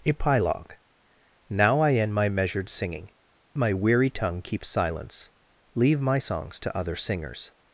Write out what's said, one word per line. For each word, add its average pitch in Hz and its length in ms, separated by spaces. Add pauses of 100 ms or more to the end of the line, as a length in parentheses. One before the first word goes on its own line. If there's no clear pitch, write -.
EPILOGUE 135 720 (680)
Now 107 340
I 151 100
end 107 240
my 104 120
measured 98 420
singing, 85 420 (460)
My 117 160
weary 117 360
tongue 90 320
keep - 220
silence, 82 680 (460)
Leave 139 260
my 131 200
songs 92 420
to - 160
other 85 180
singers. 80 560 (220)